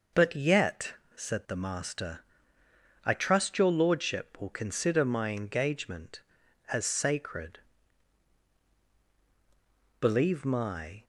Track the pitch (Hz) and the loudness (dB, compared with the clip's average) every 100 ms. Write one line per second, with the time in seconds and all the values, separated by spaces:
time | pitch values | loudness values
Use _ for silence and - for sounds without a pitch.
0 | _ - 170 147 143 202 107 - - - | _ 4 4 2 4 4 4 -2 -14 -14
1 | _ - - 107 - 92 95 90 - - | _ -14 -6 -6 -4 -6 -4 -6 -8 -8
2 | 87 82 _ _ _ _ _ _ _ _ | -8 -10 _ _ _ _ _ _ _ _
3 | - 110 - 190 - - 190 165 170 170 | -2 -2 4 2 2 4 4 6 4 4
4 | - 95 - - 98 - 104 - 170 165 | 0 -4 -8 -10 -10 -6 -6 0 2 2
5 | 131 120 110 104 104 120 139 147 - 87 | 2 0 -2 -4 -4 -2 -2 -4 -8 -10
6 | 80 - _ _ _ _ - 120 - - | -12 -18 _ _ _ _ -6 -4 -2 -2
7 | 147 147 - 90 80 - _ _ _ _ | 0 -2 -4 -10 -12 -16 _ _ _ _
8 | _ _ _ _ _ _ _ _ _ _ | _ _ _ _ _ _ _ _ _ _
9 | _ _ _ _ _ _ _ _ _ _ | _ _ _ _ _ _ _ _ _ _
10 | 127 110 175 160 135 123 110 87 80 101 | 2 4 2 0 -2 -2 -2 -6 -10 -14